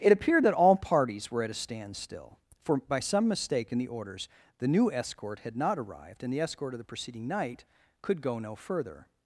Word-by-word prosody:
It 205 - +8
appeared 315 +11 +6
that 210 -4 +6
all 185 +3 +9
parties 110 - +1
were 120 -1 -1
at 110 - -4
a - - -10
standstill, 105 -5 -9 0.2
for, 155 -3 +2
by 135 0 -2
some 205 +9 +2
mistake 185 - -1
in 120 - -1
the 125 +1 -1
orders, 105 -5 -9 0.3
the 125 - -3
new 205 - +5
escort 105 -4 -6
had 115 +3 -10
not 140 - +1
arrived, 115 0 -12
and 125 0 -3
the 145 - -1
escort 145 -5 -4
of 120 - -8
the - - -12
preceding 115 -1 -9
night 125 -2 -4 0.4
could 200 -6 -1
go 125 -4 -3
no 110 -1 -9
further. - - -6
125 Hz, 215 wpm, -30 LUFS, 110-165 Hz, 0.4 s, all